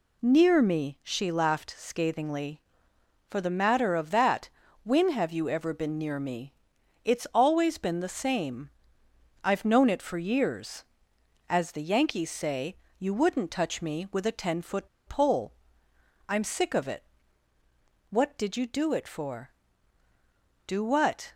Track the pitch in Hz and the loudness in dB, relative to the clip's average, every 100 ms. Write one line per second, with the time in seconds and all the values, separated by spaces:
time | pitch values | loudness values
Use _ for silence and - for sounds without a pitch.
0 | _ _ 233 285 349 339 214 165 139 - | _ _ 4 8 8 8 6 2 -2 -8
1 | - - 185 165 160 156 - - - - | -8 -4 -2 2 2 0 -4 -16 -10 -2
2 | 165 156 151 143 143 151 _ _ _ _ | -2 -2 -4 -4 -6 -12 _ _ _ _
3 | _ _ _ 202 180 180 202 247 226 170 | _ _ _ -4 -2 0 2 2 2 0
4 | 156 208 247 135 - _ _ _ 208 277 | 0 2 2 0 -6 _ _ _ 0 2
5 | 370 262 165 165 151 156 160 156 156 156 | 4 2 -2 -2 -2 -2 -4 -4 -4 -2
6 | 151 143 139 120 135 _ _ _ _ _ | -4 -4 -4 -8 -12 _ _ _ _ _
7 | - 240 - 220 269 330 330 311 180 175 | 0 0 2 4 4 4 2 0 -4 -2
8 | 185 - 262 254 147 120 143 _ _ _ | -6 -4 -2 -2 -2 -6 -14 _ _ _
9 | _ _ _ _ 185 196 214 233 262 175 | _ _ _ _ -2 0 4 6 6 2
10 | - 170 175 262 208 107 - - _ _ | -4 -6 -2 0 0 -2 -10 -16 _ _
11 | _ _ _ _ _ 175 165 156 156 214 | _ _ _ _ _ 0 0 -8 -2 0
12 | 311 - 165 - 156 135 147 - _ _ | 0 -2 -6 -4 -4 -4 -6 -10 _ _
13 | 190 202 339 285 175 - 165 - 165 151 | -4 2 2 2 -4 -4 -4 -4 -6 -6
14 | 190 196 208 226 180 165 - 196 - _ | -4 -4 -4 -4 -4 -4 -4 -8 -8 _
15 | _ - 285 160 104 _ _ _ _ _ | _ 0 2 2 -2 _ _ _ _ _
16 | _ _ - 208 214 - 359 196 135 110 | _ _ -6 -4 -4 -4 -2 0 -2 -10
17 | _ _ _ _ _ _ _ _ _ _ | _ _ _ _ _ _ _ _ _ _
18 | _ 202 285 - 208 233 247 269 311 202 | _ 0 0 -2 -6 -4 -4 -2 -2 -2
19 | - - 143 117 127 _ _ _ _ _ | -4 -10 -8 -8 -14 _ _ _ _ _
20 | _ _ _ _ _ _ - 196 220 285 | _ _ _ _ _ _ -6 -4 0 2
21 | 277 - - | 2 -2 -16